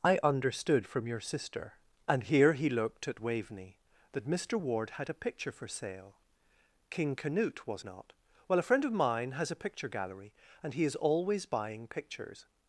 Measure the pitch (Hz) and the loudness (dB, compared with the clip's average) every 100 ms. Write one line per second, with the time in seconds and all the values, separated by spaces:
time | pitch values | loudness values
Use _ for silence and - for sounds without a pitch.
0 | 175 185 147 139 131 - - 139 95 131 | 6 6 4 4 0 -2 4 4 4 -4
1 | 113 117 - 151 - - - - _ _ | -4 -6 -6 -8 -8 -10 -10 -16 _ _
2 | - 139 104 147 147 139 151 117 110 _ | 0 0 4 8 8 6 0 0 -2 _
3 | - 120 113 117 95 101 92 - _ _ | -10 -6 -2 -2 -4 -12 -14 -20 _ _
4 | _ - 110 175 - 233 147 113 110 - | _ -8 -2 -2 0 -2 0 0 -2 -6
5 | 139 - - - 139 - 113 - 104 95 | -8 -6 -8 -6 -10 -8 -12 -8 -8 -10
6 | 95 _ _ _ _ _ _ _ _ - | -16 _ _ _ _ _ _ _ _ -4
7 | 151 135 151 170 220 - - 104 104 92 | -2 -2 -2 0 -2 -4 -8 -8 -8 -14
8 | - _ _ _ - 180 175 262 285 214 | -18 _ _ _ 0 2 4 4 4 2
9 | 131 117 127 135 160 165 202 - 117 110 | 2 2 -2 -4 -4 -4 -8 -8 -8 -4
10 | 95 95 104 _ - - 151 143 151 135 | -6 -8 -16 _ -20 -10 -8 0 0 2
11 | 156 160 180 208 - 117 107 110 117 165 | 2 2 2 -2 0 -2 -2 -8 -8 -10
12 | - - 110 101 - _ | -8 -12 -12 -12 -20 _